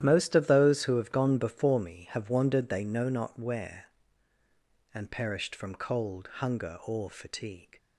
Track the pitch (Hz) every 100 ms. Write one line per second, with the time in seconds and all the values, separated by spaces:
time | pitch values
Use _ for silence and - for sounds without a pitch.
0 | 139 165 - 170 147 139 143 143 - 123
1 | 107 131 135 131 113 - 143 127 87 85
2 | 87 123 101 127 135 135 123 98 104 113
3 | 127 127 113 - 117 120 85 87 - _
4 | _ _ _ _ _ _ _ _ _ 113
5 | 104 - 113 98 - - 95 95 - 123
6 | 107 92 92 - 127 120 87 85 - 113
7 | 98 - - - 110 90 _ - _